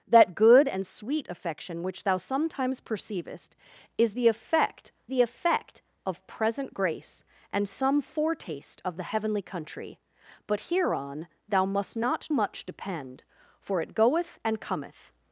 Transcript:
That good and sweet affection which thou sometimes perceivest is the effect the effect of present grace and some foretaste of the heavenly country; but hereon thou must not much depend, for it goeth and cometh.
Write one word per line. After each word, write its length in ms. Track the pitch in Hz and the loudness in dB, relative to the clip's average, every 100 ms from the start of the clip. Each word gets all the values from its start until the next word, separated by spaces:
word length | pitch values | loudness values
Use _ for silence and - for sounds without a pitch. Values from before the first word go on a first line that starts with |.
| _ | _
That 280 | 233 196 | 6 6
good 320 | 165 220 247 262 | 6 8 8 8
and 180 | 190 | -2
sweet 420 | 190 - 208 302 - | -4 -6 -4 -4 -4
affection 540 | 175 175 151 - 170 | -8 -8 -8 -8 -6
which 200 | 185 185 | -6 -2
thou 140 | 202 190 | -2 0
sometimes 640 | - 269 311 - 254 262 | -2 -2 -2 -2 -4 -4
perceivest 720 | - 214 - 202 - - - - - - - - | -6 -6 -4 -6 -6 -12 -12 -16 -20 -20 -12 0
is 160 | 226 | 0
the 140 | 208 233 | 4 2
effect 640 | 220 - 320 - - - _ - | 2 0 0 0 -4 -20 _ -4
the 140 | 262 | 2
effect 600 | 233 - 339 - - - _ _ - | 0 2 0 0 -4 -20 _ _ -8
of 200 | 175 - | -8 -14
present 460 | - 220 226 277 | -2 -2 -2 -8
grace 500 | - 185 127 - - _ _ _ | -4 -4 -4 -8 -10 _ _ _
and 160 | 196 202 | -4 -2
some 340 | - 262 285 | 0 2 0
foretaste 800 | - - 311 320 - 147 - - | -2 -2 -2 -2 -6 -10 -10 -8
of 140 | 185 165 | -6 -6
the 60 | |
heavenly 380 | 160 220 214 208 | -4 -2 -2 -4
country; 580 | - 185 151 - 101 - _ _ - - - | -4 -10 -8 -10 -12 -14 _ _ -20 -20 -6
but 120 | 208 - | -6 -2
hereon 580 | 359 311 151 139 147 165 _ _ | 0 0 -2 -4 -8 -10 _ _
thou 180 | 190 196 | 0 2
must 300 | 196 196 220 | 0 -2 -4
not 340 | 233 311 - | -2 -4 -2
much 340 | 285 208 - | 0 0 -4
depend, 580 | - - 202 170 131 127 _ _ _ _ | -12 -10 -8 -6 -8 -16 _ _ _ _
for 200 | - 185 | -4 -2
it 140 | 160 | -2
goeth 440 | 175 226 320 339 - | 2 4 4 -2 -4
and 160 | 226 220 | -4 -4
cometh. 520 | - 170 139 - - _ _ | -4 -6 -6 -16 -20 _ _